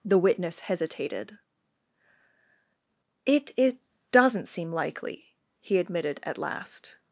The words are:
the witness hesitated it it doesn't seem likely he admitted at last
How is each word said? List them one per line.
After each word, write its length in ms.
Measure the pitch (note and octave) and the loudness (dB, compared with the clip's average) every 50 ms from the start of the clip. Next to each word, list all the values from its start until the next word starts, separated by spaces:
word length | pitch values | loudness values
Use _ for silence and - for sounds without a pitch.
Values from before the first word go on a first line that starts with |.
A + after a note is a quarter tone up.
| _ | _
the 140 | G3+ G3 | 4 4
witness 440 | F#3 E3+ G3 - - F3+ E3 - - | 4 6 4 2 2 -2 -6 -6 -8
hesitated 760 | - - F#3+ E3+ E3 D#3+ - - C#3+ - - F#2+ G#2+ G#3 G#3+ - _ _ _ _ _ _ _ _ _ _ _ _ _ _ _ _ _ _ _ _ _ _ _ _ _ _ _ _ _ _ _ _ _ _ _ _ _ | -4 -4 -2 -2 -2 -6 -4 -8 -6 -6 -6 -8 -8 -10 -16 -20 _ _ _ _ _ _ _ _ _ _ _ _ _ _ _ _ _ _ _ _ _ _ _ _ _ _ _ _ _ _ _ _ _ _ _ _ _
it 260 | - C#4+ D4 C#4+ - - | 2 2 4 2 -2 0
it 200 | - C4 C4 B3+ _ _ _ _ _ _ _ | 2 2 2 2 _ _ _ _ _ _ _
doesn't 360 | - B3 B3+ C4 A#3+ F#3+ - | 6 6 6 6 2 -2 -8
seem 240 | - - F#3 E3 E3 | -6 -8 -8 -6 -4
likely 640 | E3 E3 C#3+ D3+ - - - - - - _ _ _ _ _ _ _ _ | -4 -2 -4 -4 -6 -8 -10 -10 -10 -12 _ _ _ _ _ _ _ _
he 180 | _ - G3+ | _ 0 2
admitted 420 | F#3 F3 - E3+ E3+ D#3 D3 C#3+ - - | 2 2 0 -4 -4 -2 -4 -6 -6 -6
at 140 | - - | -8 -6
last 600 | - - - - - - - - - - - - _ _ _ | -4 -6 -6 -6 -8 -10 -12 -14 -12 -14 -14 -16 _ _ _